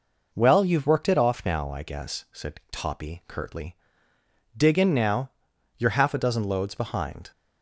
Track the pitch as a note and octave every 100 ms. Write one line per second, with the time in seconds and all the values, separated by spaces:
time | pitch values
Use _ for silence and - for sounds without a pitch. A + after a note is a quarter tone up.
0 | _ _ _ - B2 F3+ F#3+ E3 C#3 D#3
1 | - F3 A#2+ A#2+ F#2+ D#2+ C#2+ C#2 D2 D2
2 | C#2 - - - D#2 - _ - D#2+ D2
3 | D2+ E2+ - - C2 E2 E2 - _ _
4 | _ _ _ _ _ A2 D3+ D#3 F#3+ C3+
5 | G#2+ G#2+ C3+ _ _ _ _ _ A#2 A#2
6 | C#3 C3 B2 A#2 G2+ F#2+ G2+ - A2 G#2
7 | D2 E2 E2+ _ _ _